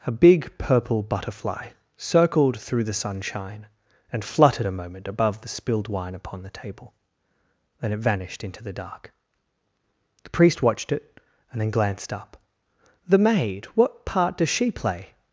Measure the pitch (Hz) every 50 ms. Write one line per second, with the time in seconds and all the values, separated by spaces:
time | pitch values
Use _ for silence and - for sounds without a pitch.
0 | - - 117 - 170 175 185 165 123 - _ - - - 135 120 - - 120 107
1 | 101 107 107 95 - - 101 - - 104 92 - - - _ _ _ _ _ _
2 | - - - 170 170 170 - 160 143 131 120 107 - - 127 120 110 110 104 -
3 | - 107 98 98 95 - - 104 95 95 107 104 104 _ _ _ _ _ _ _
4 | _ _ - 113 - - - - 156 135 - - 117 98 95 90 87 87 90 95
5 | 98 98 101 107 110 107 101 107 - - - - _ - 117 107 101 - 104 95
6 | 90 92 92 92 - - - 95 92 95 - - - 107 95 - - 107 _ _
7 | _ _ _ _ _ _ _ _ _ _ _ _ _ _ _ _ - 107 104 107
8 | 113 117 104 95 92 92 - - - 98 90 - 113 104 92 - 92 90 - -
9 | - - _ _ _ _ _ _ _ _ _ _ _ _ _ _ _ _ _ _
10 | _ _ _ _ _ - - - 170 170 - - 135 117 104 - - - 151 -
11 | - _ _ - _ _ _ _ _ _ - 113 110 110 107 113 107 101 98 -
12 | - - 110 98 - _ - - _ _ _ _ _ _ _ _ _ _ _ _
13 | _ 175 190 190 208 220 226 190 123 104 92 98 - - _ 220 240 - - -
14 | _ - - 190 175 185 180 - 170 147 - - 247 240 - - - 110 - 87
15 | 98 - _ _ _ _